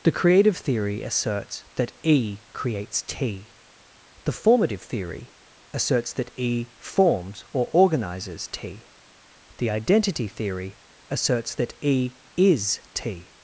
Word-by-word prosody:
The 165 - +6
creative 185 +4 +6
theory 105 -6 -2
asserts 105 -5 -2
that - - -1
E 120 -10 +2
creates 105 -3 -3
T; 110 -4 -5 0.7
the - - 0
formative 215 - +3
theory 90 -8 -8 0.4
asserts 120 -1 +1
that 125 -1 -4
E 120 -1 -2
forms 105 - +1
or 125 -3 0
organizes 155 - +2
T; - - -10 0.7
the 120 - -1
identity 155 - +2
theory 95 -2 -6 0.3
asserts 115 -1 +1
that 120 0 -3
E 130 -3 +1 0.2
is 150 - +4
T. 85 +1 -6
120 Hz, 115 wpm, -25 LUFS, 100-150 Hz, 0.7 s, The